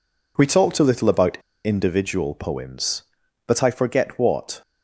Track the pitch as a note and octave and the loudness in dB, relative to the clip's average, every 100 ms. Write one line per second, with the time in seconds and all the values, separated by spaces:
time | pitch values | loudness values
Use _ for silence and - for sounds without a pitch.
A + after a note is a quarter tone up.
0 | _ _ _ - C#3 F#3 F#3+ - C#3+ A#2+ | _ _ _ 0 4 4 2 2 0 2
1 | A2 F2+ F2+ - _ _ G#2+ G2+ F#2 F2+ | 2 4 2 0 _ _ -4 0 0 0
2 | F#2+ F#2 D2 D2 - C2+ C2 C2 - - | -2 -4 -4 -6 -8 -8 -10 -10 -8 -8
3 | _ _ _ _ - A#2+ B2+ - B2 C3 | _ _ _ _ -4 0 0 0 -2 0
4 | - - A#2+ C#2+ - - _ _ | -2 -2 -2 -2 -8 -18 _ _